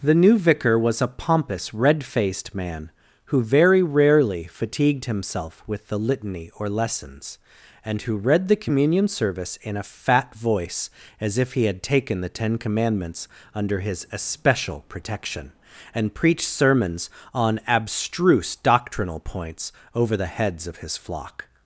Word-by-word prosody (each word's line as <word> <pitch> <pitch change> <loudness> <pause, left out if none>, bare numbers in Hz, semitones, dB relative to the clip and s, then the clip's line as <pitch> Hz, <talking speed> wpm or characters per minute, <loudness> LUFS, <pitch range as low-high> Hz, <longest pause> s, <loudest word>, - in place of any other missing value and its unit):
The 155 +2 +5
new 200 +7 +8
Vicar 150 - +4
was 115 0 +1
a 125 - +2
pompous 125 - -2
red 145 +6 +4
faced 100 -7 -3
man, 85 -4 -7 0.4
who 135 -4 +1
very 175 +11 +6
rarely 145 - +4
fatigued 130 - -1
himself 95 -8 -5
with 105 0 -7
the 105 - -3
litany 105 -8 -4
or 105 0 -5
lessons, 105 -10 -5 0.5
and 105 -1 -4
who 115 -3 -3
read 150 - +3
the 210 - +6
communion 170 0 +2
service 95 - -4
in 105 -1 -6
a 100 - -5
fat 125 +4 +1
voice, 110 -5 -2 0.3
as 110 +1 -3
if 130 0 0
he 125 -3 +2
had 95 -3 -3
taken 130 -8 0
the 90 - -5
ten 115 +2 -2
commandments 110 -6 -2 0.3
under 100 -2 -2
his 95 -3 -5
especial - - 0
protection, - - -8 0.4
and 110 -2 -2
preached 165 -1 +3
sermons 110 -12 +2 0.2
on 110 -3 0
abstruse 120 - +2
doctrinal 105 -8 +1
points 80 -4 -9 0.2
over 115 -2 +1
the 95 - -3
heads 90 -2 -3
of - - -10
his - - -6
flock. - - -11
115 Hz, 150 wpm, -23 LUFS, 100-135 Hz, 0.5 s, new